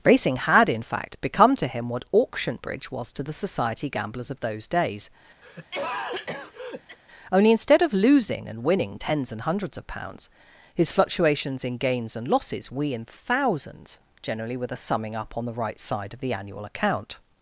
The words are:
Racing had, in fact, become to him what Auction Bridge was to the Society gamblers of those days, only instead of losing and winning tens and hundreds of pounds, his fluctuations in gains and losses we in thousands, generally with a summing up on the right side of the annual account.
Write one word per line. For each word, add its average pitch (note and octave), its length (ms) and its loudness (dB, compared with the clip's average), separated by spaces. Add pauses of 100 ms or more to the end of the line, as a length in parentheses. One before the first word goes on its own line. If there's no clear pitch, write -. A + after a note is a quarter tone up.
Racing E3+ 340 6
had, G3+ 300 4
in A#2 140 -2
fact, - 400 -10
become A3 360 6
to D3+ 100 -2
him A#2+ 200 -6
what A#2+ 240 -6
Auction F#3+ 480 2
Bridge - 320 -10
was A#2+ 200 -8
to - 120 -6
the D3+ 100 -8
Society C3+ 540 0
gamblers A#2 440 -4
of - 80 -8
those A2 280 -4
days, A2 440 -2 (2250)
only G3+ 200 6
instead D4 320 6
of D#4+ 100 2
losing G3 560 4
and A2+ 160 -10
winning C#3 340 0
tens D3 360 -2
and A2 80 -8
hundreds F#3 360 -4
of G#2+ 120 -12
pounds, G2 420 -8 (440)
his E3+ 160 6
fluctuations D3+ 760 2
in B2 140 -6
gains B2 360 -2
and A#2 120 -6
losses E3 440 0
we C#3+ 220 -2
in A2+ 120 -8
thousands, - 920 -2 (240)
generally A2+ 360 -6
with B2 140 -6
a B2 60 -4
summing A2 380 0
up A2 200 -8
on A#2+ 100 -4
the A#2+ 80 -6
right A2 280 -4
side G#2 320 0
of - 60 -16
the C3 140 -4
annual G2+ 320 -8
account. A2+ 520 -4 (240)